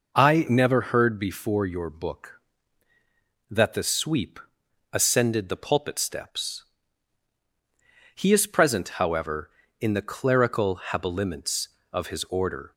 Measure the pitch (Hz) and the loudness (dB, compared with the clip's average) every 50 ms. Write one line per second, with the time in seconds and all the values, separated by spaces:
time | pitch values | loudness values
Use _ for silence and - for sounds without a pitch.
0 | _ _ _ 120 131 147 156 165 156 - 120 127 127 123 131 123 107 - - 120 | _ _ _ 4 6 6 6 4 2 2 4 4 4 4 4 0 0 2 2 2
1 | 120 120 110 98 101 95 - - - 113 104 104 101 92 87 87 85 80 76 80 | 4 2 0 -2 -6 -6 -6 -6 -4 -2 -2 -2 -2 -2 -4 -6 -8 -8 -10 -8
2 | 85 85 71 _ - - - _ _ _ _ _ _ _ _ _ _ _ _ _ | -8 -8 -8 _ -16 -20 -20 _ _ _ _ _ _ _ _ _ _ _ _ _
3 | _ _ _ _ _ _ _ _ _ _ 107 110 107 - - 104 90 - - - | _ _ _ _ _ _ _ _ _ _ 2 2 2 2 2 -4 -4 -2 -4 -4
4 | - 156 160 135 82 - _ - - _ _ _ _ _ _ _ _ _ - 104 | -2 -2 -2 -2 -2 -6 _ -20 -20 _ _ _ _ _ _ _ _ _ -2 0
5 | - - - 131 120 117 113 113 98 90 92 - - - 147 139 - - - - | 0 2 4 2 2 2 0 -2 -2 -4 -8 -8 -2 0 0 0 0 -4 -6 -6
6 | - - - - - _ _ - - - - - _ _ _ _ _ _ _ _ | -6 -6 -6 -10 -12 _ _ -10 -8 -8 -10 -14 _ _ _ _ _ _ _ _
7 | _ _ _ _ _ _ _ _ _ _ _ _ _ _ _ _ _ _ _ _ | _ _ _ _ _ _ _ _ _ _ _ _ _ _ _ _ _ _ _ _
8 | _ - _ - - 190 214 202 208 - - - - - 113 95 85 - - - | _ -20 _ -2 4 4 4 4 4 0 4 4 4 4 4 -2 -4 -6 -2 -2
9 | 92 85 82 80 78 78 78 76 76 _ _ _ _ _ _ _ 120 110 104 98 | 0 0 0 -2 -2 -4 -6 -6 -8 _ _ _ _ _ _ _ -2 0 0 -2
10 | - - - - - 131 127 127 123 117 - - 104 98 92 - - - - - | -4 -6 -12 -2 0 2 4 4 4 2 2 0 0 0 -2 -4 -6 -6 -6 -4
11 | - 92 87 92 101 95 80 71 76 - - - - - _ _ _ _ - 90 | -4 -4 -2 -2 -2 -2 -4 -6 -6 -6 -6 -6 -6 -10 _ _ _ _ -6 -6
12 | 87 - 95 78 - _ 92 92 92 90 78 69 69 - _ | -6 -6 -8 -10 -8 _ -4 -2 -2 -4 -4 -8 -14 -16 _